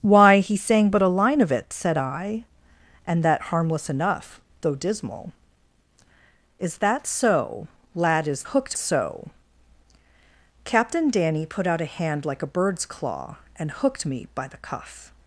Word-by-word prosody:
"Why, 205 Hz, -1 st, +10 dB
he 200 Hz, +2 st, 0 dB
sang 215 Hz, +1 st, +4 dB
but 205 Hz, -1 st, +3 dB
a -, -, +6 dB
line 210 Hz, +10 st, +4 dB
of 225 Hz, -, +2 dB
it," -, -, -2 dB
said 170 Hz, -3 st, -1 dB
I, 175 Hz, -, -4 dB, 0.6 s
"and 170 Hz, -1 st, 0 dB
that 160 Hz, -2 st, +2 dB
harmless 160 Hz, -2 st, -1 dB
enough, 140 Hz, -4 st, -3 dB, 0.2 s
though 160 Hz, -3 st, 0 dB
dismal." 195 Hz, +10 st, -6 dB, 1.3 s
"Is 175 Hz, -3 st, -6 dB
that 215 Hz, +6 st, 0 dB
so, -, -, 0 dB, 0.3 s
lad 165 Hz, -3 st, +1 dB
is 140 Hz, -2 st, -4 dB
hooked 275 Hz, 0 st, -2 dB
so?" -, -, -2 dB, 1.3 s
Captain 270 Hz, +7 st, +2 dB
Danny 160 Hz, -, 0 dB
put 185 Hz, +3 st, -4 dB
out 170 Hz, -1 st, 0 dB
a -, -, -2 dB
hand 155 Hz, -2 st, -5 dB
like 140 Hz, -3 st, -5 dB
a 140 Hz, -, -7 dB
bird's 180 Hz, 0 st, 0 dB
claw -, -, -9 dB, 0.2 s
and 155 Hz, -1 st, -6 dB
hooked 270 Hz, -, -2 dB
me 130 Hz, -6 st, -6 dB
by -, -, -6 dB
the -, -, -19 dB
cuff. 65 Hz, -, -13 dB
180 Hz, 155 wpm, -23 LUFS, 160-210 Hz, 1.3 s, Why